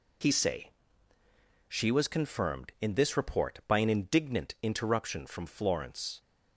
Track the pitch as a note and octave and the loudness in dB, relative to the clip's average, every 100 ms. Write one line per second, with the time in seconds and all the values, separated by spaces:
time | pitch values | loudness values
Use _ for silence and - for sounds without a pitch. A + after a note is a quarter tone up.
0 | _ _ D3 - - A#1+ - _ _ _ | _ _ 0 2 0 -2 -12 _ _ _
1 | _ _ _ _ _ _ _ - A2+ C3 | _ _ _ _ _ _ _ -2 2 2
2 | C#3+ E3 D3 - F2 C2+ C2 _ A2 F#2+ | 2 -2 -2 -2 -2 -2 -10 _ -2 2
3 | D3+ - - - C2+ - - G#2+ A2 G#2+ | 2 2 0 0 -2 -4 0 2 4 2
4 | F#2 D#3+ D3 A2+ C#2 - A2 G#2+ A2 A2+ | 2 0 2 -4 -4 -6 -4 -2 0 0
5 | - E2 C2+ - E2 - G2+ E2+ C2 - | 0 -8 -8 -8 -8 -2 0 0 -2 -8
6 | - - _ _ _ | -10 -10 _ _ _